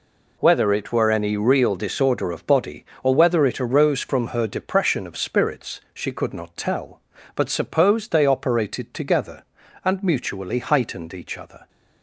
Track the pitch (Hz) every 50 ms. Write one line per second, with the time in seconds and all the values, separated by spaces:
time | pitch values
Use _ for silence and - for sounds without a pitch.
0 | _ _ _ _ _ _ _ _ - 165 170 127 110 104 101 107 101 - - 117
1 | 113 110 110 107 104 104 104 104 104 117 139 135 123 110 98 90 107 95 - -
2 | 135 135 123 110 101 87 85 82 _ - 143 131 110 87 76 - _ - - -
3 | - 131 131 139 165 175 165 165 147 127 113 - 127 117 127 143 151 151 143 127
4 | - - 143 127 120 - 117 120 117 104 - 107 - - - 190 - - - 120
5 | 95 85 - - - - - 208 160 90 69 - - - - - _ _ _ -
6 | - 139 127 - - 113 - 90 85 - _ - - 185 185 117 76 73 - _
7 | _ _ _ - - - _ - 143 - - - 127 - - 156 180 202 220 226
8 | 208 - - 156 147 139 135 131 - 135 120 117 110 101 - - 120 _ - -
9 | 143 139 175 151 - - - - _ _ _ _ - - - - _ 185 196 190
10 | 202 185 156 113 - - 113 95 95 90 113 123 - - 151 139 120 - - 98
11 | 82 85 95 92 85 - - 90 82 - - - - _ _ _ _ _ _ _